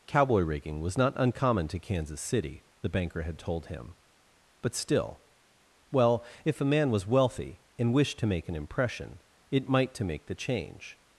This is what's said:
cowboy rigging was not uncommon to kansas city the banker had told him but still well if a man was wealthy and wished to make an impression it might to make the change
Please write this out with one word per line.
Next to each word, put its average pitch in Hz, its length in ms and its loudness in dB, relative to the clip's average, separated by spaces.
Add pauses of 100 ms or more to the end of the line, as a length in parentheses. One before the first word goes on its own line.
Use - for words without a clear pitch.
cowboy 131 340 6
rigging 78 400 -2
was 87 160 -2
not 131 180 2
uncommon 120 540 2
to 92 100 -6
kansas 78 420 -6
city 78 420 -4 (180)
the 98 80 -4
banker 87 320 -2
had 80 160 -6
told 85 300 -6
him 60 280 -12 (680)
but 120 140 -4
still - 460 -2 (720)
well 120 340 4 (200)
if 147 160 -2
a 139 40 0
man 147 240 4
was 101 180 2
wealthy 117 540 0 (160)
and 117 160 2
wished 143 260 2
to 117 80 0
make 90 220 0
an 85 60 -4
impression 78 680 -6 (300)
it 135 180 0
might 131 240 2
to 113 100 -4
make 78 240 -4
the 92 80 -6
change - 640 -6 (180)